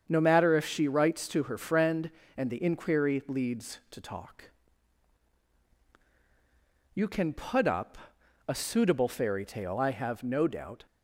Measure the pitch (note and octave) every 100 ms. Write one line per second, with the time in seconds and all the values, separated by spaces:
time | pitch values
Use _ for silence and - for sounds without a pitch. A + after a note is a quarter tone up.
0 | - D#3+ D#3+ E3 E3+ D#3 - - D3 D3
1 | D#3 E3 - E3 C3+ A2 - D#3+ D#3+ D#3+
2 | D#3+ - - - C3 A#2+ F3 E3 - D3+
3 | C#3+ C#3 - C3+ B2 A#2+ - - _ -
4 | - F#2 - - - _ _ _ _ _
5 | _ _ _ _ _ _ _ _ _ _
6 | _ _ _ _ _ _ _ _ _ -
7 | G#3 - E3 D3 - B3+ F#3 F2 - -
8 | - _ _ _ - C3 - A3+ G#3+ C3+
9 | B2 - A2+ G2 G2+ A2+ F#2 G2+ C3+ G#2
10 | A#2+ A#2 B2+ C3+ D#3+ D#2 D#2 A#2+ - _